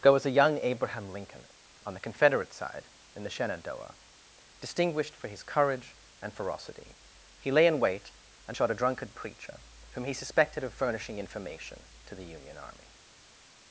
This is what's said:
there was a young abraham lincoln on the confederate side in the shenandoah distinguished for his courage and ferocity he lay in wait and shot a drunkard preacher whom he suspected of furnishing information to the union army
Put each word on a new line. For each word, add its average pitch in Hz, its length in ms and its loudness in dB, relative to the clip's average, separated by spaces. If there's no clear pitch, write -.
there 139 100 10
was 139 140 4
a 139 60 2
young 143 260 6
abraham 120 560 -2
lincoln 98 320 -12
on 101 80 -6
the 92 60 -10
confederate 120 540 2
side - 340 -10
in 104 60 -10
the 104 80 -6
shenandoah 85 640 -6
distinguished 156 520 -2
for - 140 -10
his 104 160 -12
courage 139 500 2
and 104 100 -8
ferocity - 640 -8
he 135 140 -2
lay 156 140 8
in 156 140 4
wait 101 320 0
and 110 80 -8
shot 113 180 2
a 107 40 0
drunkard 123 400 -2
preacher - 440 -14
whom 123 120 -8
he 135 100 -4
suspected 147 500 2
of 123 100 -6
furnishing 113 440 -2
information 95 640 -10
to - 80 -14
the 95 120 -12
union 73 320 -14
army 60 360 -18